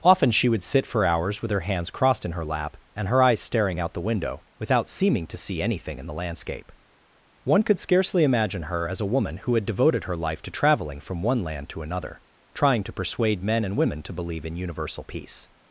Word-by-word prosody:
Often 185 -7 +6
she 120 +3 +5
would 115 -5 0
sit 135 +7 +5
for 105 -4 +1
hours 85 +5 0
with 115 - -5
her 100 - +1
hands 90 -1 -3
crossed 130 -3 +1
in 85 - -4
her 85 -1 -6
lap 75 -1 -6 0.2
and 105 -2 -4
her 130 +6 +4
eyes 125 -4 +6
staring 100 -7 +3
out 85 0 -4
the - - -6
window, 105 -1 -3
without - - 0
seeming 125 - +5
to - - -5
see - - +3
anything - - -4
in - - -12
the - - -8
landscape. 85 +1 -4 0.7
One 200 - +4
could 210 -4 +2
scarcely 185 -2 +4
imagine 110 - +1
her 85 +1 -4
as 90 - -1
a 105 - -2
woman 125 +7 -1
who 120 - -2
had 110 -3 0
devoted 125 +10 +2
her 90 -1 -5
life 80 -1 -4
to - - -9
traveling 70 -1 +1
from 85 +4 -8
one 120 +2 0
land 75 -2 -8
to - - -9
another, 90 +4 -7 0.3
trying 135 -7 +2
to - - -10
persuade 105 +1 -1
men 110 +2 0
and 100 0 -4
women 75 +1 0
to - - -9
believe 85 -2 -7
in 80 0 -7
universal 80 -4 -5
peace. - - -3
95 Hz, 225 wpm, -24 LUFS, 85-115 Hz, 0.7 s, Often